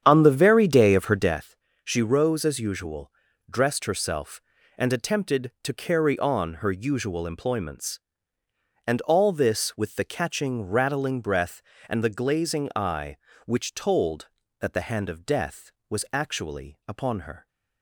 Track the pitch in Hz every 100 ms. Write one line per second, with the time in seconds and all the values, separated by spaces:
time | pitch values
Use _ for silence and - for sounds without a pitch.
0 | 143 156 151 135 190 226 202 135 104 98
1 | - 101 92 76 - _ _ _ - 123
2 | 110 139 160 156 156 135 107 95 87 76
3 | 73 _ _ _ _ 110 139 - - 92
4 | - 76 71 - _ _ _ - 123 123
5 | - 214 190 139 123 _ - - - 165
6 | 156 135 143 120 82 82 104 92 127 135
7 | 107 85 85 82 127 123 78 64 - -
8 | _ _ _ _ _ _ _ _ - 120
9 | - 165 208 156 123 107 - - 107 -
10 | 101 - 170 - 139 123 92 113 131 143
11 | 135 131 104 92 87 - _ _ - 117
12 | 113 95 127 156 165 127 139 107 98 78
13 | 73 71 _ _ - 120 - - 202 180
14 | 85 78 - _ _ _ 104 - - 110
15 | 92 82 - 143 76 - - _ _ 104
16 | - 139 151 - 85 71 67 73 - 104
17 | 135 107 85 71 _ _ _ _